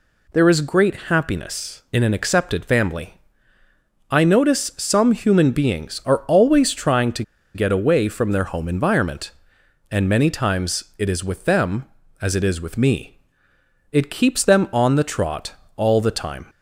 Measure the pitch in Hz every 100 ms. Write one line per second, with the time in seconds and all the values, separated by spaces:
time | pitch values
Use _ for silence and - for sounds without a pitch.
0 | _ _ _ 160 170 160 143 185 196 -
1 | - 165 151 87 - - - - _ 120
2 | 117 101 - 180 175 87 - 120 101 80
3 | 80 _ _ _ _ _ _ _ _ _
4 | _ 143 165 208 285 277 - - - 202
5 | 240 220 214 190 147 120 139 82 78 -
6 | - 135 - 175 254 302 269 - - 123
7 | 120 117 110 _ _ - 98 98 117 165
8 | 107 - 110 98 92 85 85 90 156 202
9 | 87 71 - _ _ _ _ _ _ 104
10 | 95 107 151 - 113 95 90 - - -
11 | 101 90 92 90 - 190 95 107 - _
12 | _ _ 98 92 95 85 82 113 135 90
13 | - _ _ _ _ _ _ _ _ 147
14 | 139 - 254 - - 196 190 120 123 139
15 | 147 - 82 76 - - _ - 110 110
16 | 110 - 78 67 - _